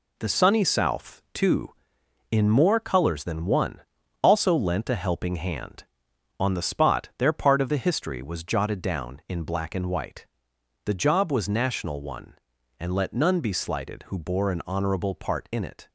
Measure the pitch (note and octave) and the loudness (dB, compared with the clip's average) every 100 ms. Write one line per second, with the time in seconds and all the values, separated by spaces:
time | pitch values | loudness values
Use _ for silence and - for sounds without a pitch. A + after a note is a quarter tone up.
0 | _ _ G#2+ - F#3 A3 F#3+ - E2 A1 | _ _ -4 2 4 4 2 2 0 -2
1 | - - _ - F#3+ G2+ A1 _ _ _ | -8 -20 _ -2 2 2 -2 _ _ _
2 | _ _ _ A2 G#2 A2+ F3 A3+ - F#3 | _ _ _ 2 4 6 6 4 2 2
3 | C3 D2+ - D#2+ F2 C#3+ E2 - _ _ | 4 0 -4 -4 0 0 0 -6 _ _
4 | _ _ D3 G#3 - E3 F#2 F2+ - G#2+ | _ _ 4 4 4 2 2 0 0 -2
5 | F#2 E2+ F2+ F2 E2+ C#2+ G1+ - - _ | -2 -2 -2 -4 -4 -6 -10 -16 -20 _
6 | _ _ _ _ G2 F#2 - - D3+ B1+ | _ _ _ _ 0 0 -4 0 2 2
7 | - - C3+ D#3+ C#3+ C#3 C3 C#3+ F3+ - | -4 -2 -2 2 2 2 2 0 0 -2
8 | - B1+ C#2+ E2 E2+ G#2+ G#2 G2+ F#2 D#2+ | -6 -8 -6 -8 -2 0 0 -2 -2 -4
9 | A#1+ C#2 - F2 E2 E2+ E2 F#2 F#2 F2 | -6 -12 -6 -4 -2 -4 -4 -4 -2 -4
10 | A1 - - _ _ _ _ _ - F#2+ | -6 -14 -20 _ _ _ _ _ -4 0
11 | C#3+ F3 F#3 C3 G2+ G#2+ B2+ - F2 D2 | 2 2 2 -2 0 -2 -2 -4 -6 -6
12 | C#2+ A#1+ - - _ _ _ _ F2 F#2 | -6 -10 -12 -20 _ _ _ _ -2 -2
13 | F#2+ A#2 D#3+ F#3 A#2 F#2 - D2 B1 G#1 | -2 0 2 2 0 -4 -4 -4 -4 -12
14 | - F#2+ D#2+ F#2 G2+ F2 - F#2+ G2 F#2+ | -8 -6 -2 0 0 -2 -2 -2 0 0
15 | G2 F#2 - D#2 - A#2 E2+ - - | -2 -4 -4 -4 -4 -6 -6 -10 -20